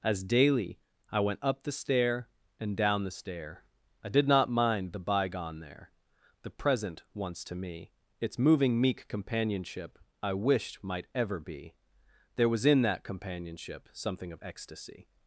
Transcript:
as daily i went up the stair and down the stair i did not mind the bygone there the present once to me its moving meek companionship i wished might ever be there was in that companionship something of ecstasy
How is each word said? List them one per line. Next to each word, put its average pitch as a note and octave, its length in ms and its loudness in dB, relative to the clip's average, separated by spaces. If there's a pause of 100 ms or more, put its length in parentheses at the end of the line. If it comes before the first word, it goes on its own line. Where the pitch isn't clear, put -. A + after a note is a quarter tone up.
as G#2 200 0
daily A#2 560 2 (320)
i G#2 80 2
went G2+ 240 2
up C3+ 180 0
the D3 100 -6
stair B2 580 0 (300)
and G#2 180 -4
down G#2 260 2
the F#2+ 80 -4
stair E2+ 520 -10 (400)
i G#2+ 60 -8
did C#3 180 4
not C#3 220 6
mind A2+ 440 2
the G2+ 60 -6
bygone F2+ 600 -2
there D2+ 320 -14 (500)
the - 80 -10
present G#2 540 -2 (100)
once F#2 320 -6
to - 100 -8
me F2+ 380 -8 (260)
its - 200 -6
moving C3+ 420 6
meek B2+ 280 2
companionship G2+ 920 -4 (240)
i G2+ 100 -2
wished A2+ 500 0
might F#2 320 -6
ever G#2 240 -2
be D2+ 360 -12 (640)
there A#2+ 120 4
was A2+ 160 2
in C#3 160 8
that G#2+ 240 2
companionship F2 880 -10
something F#2 400 -6
of E2 80 -12
ecstasy - 680 -14 (180)